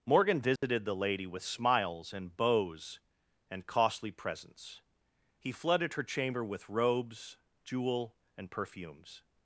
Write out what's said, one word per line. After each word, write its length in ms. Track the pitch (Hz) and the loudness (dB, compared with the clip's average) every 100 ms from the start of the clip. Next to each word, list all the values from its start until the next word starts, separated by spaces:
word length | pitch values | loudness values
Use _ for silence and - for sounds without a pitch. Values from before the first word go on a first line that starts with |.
Morgan 360 | - 156 202 170 | 6 6 6 4
visited 420 | 123 131 123 120 | 2 2 2 0
the 120 | 104 | 0
lady 320 | 95 98 98 92 | 0 0 0 -4
with 160 | 90 | -8
smiles 680 | - - 120 123 95 82 85 | -8 -2 2 4 2 -6 -10
and 240 | 101 90 | -10 -10
bows 640 | 87 120 113 92 80 - - _ _ _ _ _ | 0 4 4 2 -6 -14 -16 _ _ _ _ _
and 160 | 95 - | -10 -2
costly 420 | 120 113 - 110 | 4 4 2 -10
presents. 720 | - 95 78 - - - - _ _ _ _ _ _ | -6 -6 -6 -12 -18 -18 -18 _ _ _ _ _ _
He 120 | 131 | -10
flooded 420 | 120 160 175 165 | -4 2 2 2
her 100 | - | -4
chamber 400 | 131 - 131 123 | -4 -2 -2 -2
with 260 | 110 98 - | -4 -6 -2
robes, 680 | 107 120 123 120 113 - - _ _ | 2 4 4 -2 -10 -16 -18 _ _
jewel, 520 | - 127 127 123 117 _ _ | -6 -2 0 -2 -4 _ _
and 140 | - 95 | -14 -10
perfumes. 720 | - 98 95 82 73 - - _ _ | -6 -6 -8 -12 -14 -20 -20 _ _